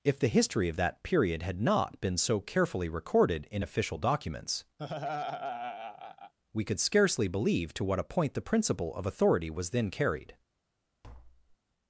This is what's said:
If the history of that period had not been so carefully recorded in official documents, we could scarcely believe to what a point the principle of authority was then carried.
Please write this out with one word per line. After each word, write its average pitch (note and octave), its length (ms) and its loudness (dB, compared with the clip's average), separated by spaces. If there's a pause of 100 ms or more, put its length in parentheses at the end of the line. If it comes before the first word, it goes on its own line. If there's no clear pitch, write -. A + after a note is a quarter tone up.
If C#3 140 2
the B2+ 120 2
history B2+ 380 4
of E2 100 -2
that F2 260 0
period F2 400 2
had F2+ 180 -4
not D3 400 0
been F2+ 160 0
so G#2+ 220 2
carefully G2+ 500 0
recorded E2+ 600 2
in G2+ 100 -2
official F#2 380 -2
documents, D#2+ 680 -2 (1900)
we A2 120 -2
could - 140 -2
scarcely F#3+ 480 2
believe G2 480 0
to G#2 100 -2
what F#2+ 140 2
a F2 40 -2
point D#3 300 -2
the - 80 -2
principle - 540 0
of F#2 100 -6
authority G2 460 2
was F2 180 -4
then A#2 220 0
carried. F#2 460 -4 (1500)